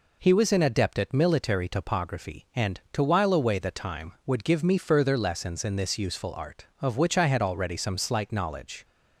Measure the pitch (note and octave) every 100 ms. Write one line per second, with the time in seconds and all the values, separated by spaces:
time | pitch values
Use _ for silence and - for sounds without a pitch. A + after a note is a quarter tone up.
0 | _ _ F#3 F#3 A3 F#3+ D3+ A#2 G#2+ -
1 | G2+ C3 F3 D#3 - F#2+ F2+ G2+ - G2+
2 | F2 E2+ - D#2 _ - G#2 F#2 _ -
3 | C#3+ F3 G3+ F3 A#2 G2 F#2 - - D2+
4 | D#2+ - - B2+ - E3 E3+ F#3 - D3+
5 | C3+ C3+ G2 E2+ F#2 E2+ A2 G2 F#2+ -
6 | F#2+ - F#2 D#2+ D#2 - - _ C3+ A2
7 | F3 - D#3+ C3 G2 F2+ F2+ F2 - F#2
8 | - A2+ G#2 G#2+ E2+ C#2 - - - _
9 | _ _